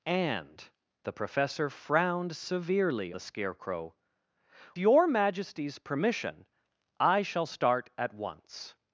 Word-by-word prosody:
"And," 145 Hz, -, -2 dB, 0.3 s
the -, -, -6 dB
Professor 140 Hz, +1 st, -1 dB
frowned 175 Hz, +4 st, +1 dB
severely 175 Hz, -, -1 dB
the 95 Hz, -, -9 dB
Scarecrow, 80 Hz, -2 st, -6 dB, 0.8 s
"your 275 Hz, -, +8 dB
Majesty's 200 Hz, -, 0 dB
permission, 155 Hz, +12 st, -2 dB, 0.5 s
I 200 Hz, +3 st, +5 dB
shall 170 Hz, -3 st, -2 dB
start 125 Hz, 0 st, +1 dB
at 120 Hz, -, -3 dB
once!" 105 Hz, -1 st, -10 dB
160 Hz, 100 wpm, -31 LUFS, 125-185 Hz, 0.8 s, your